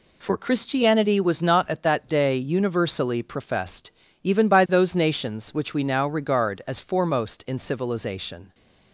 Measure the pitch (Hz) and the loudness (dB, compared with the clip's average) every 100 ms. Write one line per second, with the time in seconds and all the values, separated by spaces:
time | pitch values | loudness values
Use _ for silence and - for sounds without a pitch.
0 | _ _ - 190 - 247 - 269 226 220 | _ _ -4 -4 0 -2 0 2 4 4
1 | 208 202 180 165 170 175 - 156 165 151 | 4 2 2 0 2 2 2 -2 0 0
2 | - 151 139 131 135 180 202 175 170 - | 0 0 2 0 -2 0 0 0 -2 -2
3 | 127 120 117 143 - 110 95 - - _ | -2 -2 -4 -10 -4 -4 -4 -12 -20 _
4 | _ _ 180 196 220 190 185 180 185 180 | _ _ 0 2 6 6 6 4 4 2
5 | 156 147 120 110 - 151 143 151 139 131 | 0 0 -6 -8 -6 -6 -2 -2 0 0
6 | 143 156 143 131 110 98 - 131 - 185 | 0 -4 0 0 0 -4 -8 -10 -2 -2
7 | 175 135 110 - - 131 - 131 123 117 | 0 0 -2 -8 -8 -8 -6 -6 -4 -4
8 | 113 95 - 87 92 _ _ _ _ | -4 -8 -10 -14 -18 _ _ _ _